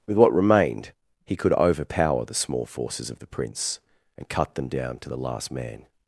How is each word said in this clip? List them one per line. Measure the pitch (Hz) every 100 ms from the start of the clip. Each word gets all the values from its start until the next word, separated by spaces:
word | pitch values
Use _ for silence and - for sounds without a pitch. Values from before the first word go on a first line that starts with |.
| -
With | 104
what | 113
remained, | 78 101 107 76 53 - _ _ _
he | -
could | 95 95
overpower | 78 87 76 71 - 78 65
the | 57
small | - - 64
forces | 57 - 58 - 58
of | 60
the | -
prince | - 57 - - - _ _ _ -
and | -
cut | - 80
them | - 65
down | 65 64 62
to | -
the | 64
last | 64 57 -
man. | 65 58 53 - _